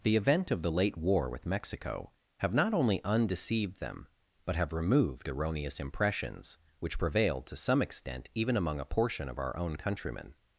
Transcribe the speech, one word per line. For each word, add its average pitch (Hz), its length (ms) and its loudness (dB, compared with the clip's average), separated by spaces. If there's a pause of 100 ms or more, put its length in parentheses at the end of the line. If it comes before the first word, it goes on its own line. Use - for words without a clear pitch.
The 110 120 4
event 139 340 2
of 85 140 0
the 85 80 2
late 90 260 2
war 80 320 2
with 62 160 -8
Mexico 64 640 -4 (280)
have 92 140 0
not 180 200 2
only 127 300 2
undeceived 104 760 0
them, 50 280 -8 (380)
but 85 100 0
have 80 180 0
removed 82 540 2
erroneous 73 520 -2
impressions 69 800 -4 (220)
which - 200 -4
prevailed 80 480 2
to - 120 -6
some 131 240 4
extent - 520 -6
even 117 220 0
among 78 240 0
a 69 60 -4
portion 113 420 0
of 62 100 -6
our 67 200 -4
own 82 180 -2
countrymen. - 600 -6 (220)